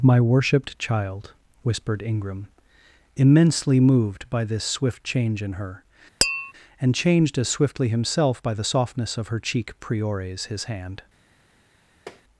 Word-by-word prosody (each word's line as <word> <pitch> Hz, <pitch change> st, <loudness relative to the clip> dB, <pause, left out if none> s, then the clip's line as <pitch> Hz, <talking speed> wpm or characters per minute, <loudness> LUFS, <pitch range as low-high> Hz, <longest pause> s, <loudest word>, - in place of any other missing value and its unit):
"My 125 Hz, -2 st, +8 dB
worshipped 130 Hz, +3 st, +2 dB
child," 100 Hz, -2 st, -4 dB, 0.3 s
whispered 105 Hz, -1 st, -3 dB
Ingram, 100 Hz, -2 st, -6 dB, 0.7 s
immensely 145 Hz, 0 st, +6 dB
moved 125 Hz, -7 st, +3 dB
by 115 Hz, -2 st, -1 dB
this 110 Hz, -2 st, -4 dB
swift 130 Hz, -7 st, -2 dB
change 110 Hz, -5 st, -2 dB
in 100 Hz, -1 st, -6 dB
her, 95 Hz, 0 st, -11 dB, 1.0 s
and 130 Hz, -2 st, +2 dB
changed 165 Hz, 0 st, +3 dB
as 125 Hz, -5 st, 0 dB
swiftly 140 Hz, -3 st, 0 dB
himself 115 Hz, +4 st, 0 dB
by 115 Hz, -, -3 dB
the 110 Hz, 0 st, -6 dB
softness 120 Hz, -1 st, -2 dB
of 110 Hz, -4 st, -6 dB
her 115 Hz, +1 st, -4 dB
cheek 115 Hz, +1 st, -5 dB
priores 100 Hz, -5 st, -5 dB
his 105 Hz, -4 st, -7 dB
hand. 95 Hz, -4 st, -11 dB
115 Hz, 130 wpm, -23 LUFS, 105-130 Hz, 1.0 s, My